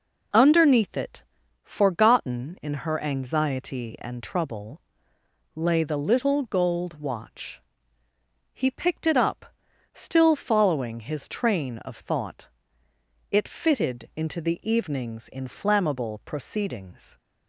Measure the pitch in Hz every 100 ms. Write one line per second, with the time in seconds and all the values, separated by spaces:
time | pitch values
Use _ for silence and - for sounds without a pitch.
0 | _ _ _ 214 277 330 311 247 208 139
1 | 123 - _ _ _ _ _ - 196 170
2 | 214 247 131 123 131 180 151 147 160 156
3 | 147 135 127 156 151 131 - 131 117 -
4 | 120 123 - 180 147 110 104 156 _ _
5 | _ _ _ _ _ - 165 165 151 147
6 | 151 247 277 285 262 185 180 175 175 151
7 | 147 113 113 - - - _ _ _ _
8 | _ _ _ _ _ _ 262 - 359 -
9 | 330 277 180 - - _ _ _ _ -
10 | - 330 320 302 - 214 208 151 120 113
11 | 110 151 - - 233 190 135 113 - 120
12 | - 151 101 - - _ _ _ _ _
13 | _ _ _ 208 - - 320 285 147 123
14 | - - 160 170 160 170 214 226 180 139
15 | 120 113 - 135 131 - 202 208 170 131
16 | 117 107 - 147 - 214 202 113 95 90
17 | - - _ _